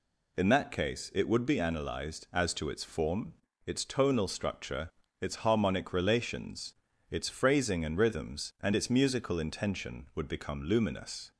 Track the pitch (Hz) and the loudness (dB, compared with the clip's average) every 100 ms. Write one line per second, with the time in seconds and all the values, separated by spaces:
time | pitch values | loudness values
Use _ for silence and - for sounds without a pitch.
0 | _ _ _ - 92 135 - - 73 65 | _ _ _ 0 4 4 4 -2 -2 -2
1 | - 113 92 117 123 135 82 80 71 64 | -4 -2 2 2 4 2 2 0 -2 -4
2 | 73 80 - 90 87 - 76 - - - | -6 -8 -4 0 0 0 -4 -4 -6 -2
3 | 78 92 82 - _ _ - 87 - - | 0 0 -6 -14 _ _ -8 -6 -4 2
4 | 139 127 92 - 78 - - 69 80 _ | 2 4 0 -2 -4 -4 -6 -6 -6 _
5 | _ _ 92 - 113 110 98 92 85 90 | _ _ -6 0 2 4 4 2 0 0
6 | 92 117 - 64 - - - _ _ _ | 4 2 0 -8 -8 -10 -12 _ _ _
7 | _ 85 - - 131 143 117 87 76 82 | _ -6 -6 2 4 4 2 0 0 2
8 | 113 80 58 71 - _ 98 104 - 123 | 2 2 -8 -8 -10 _ 0 0 2 4
9 | 139 127 - 87 78 - 104 92 - 60 | 4 2 -2 -2 -2 -2 -2 -2 -6 -10
10 | 64 - 73 78 - 71 71 117 98 52 | -8 -6 -4 -6 -6 -6 0 2 2 -2
11 | - - - | -10 -12 -14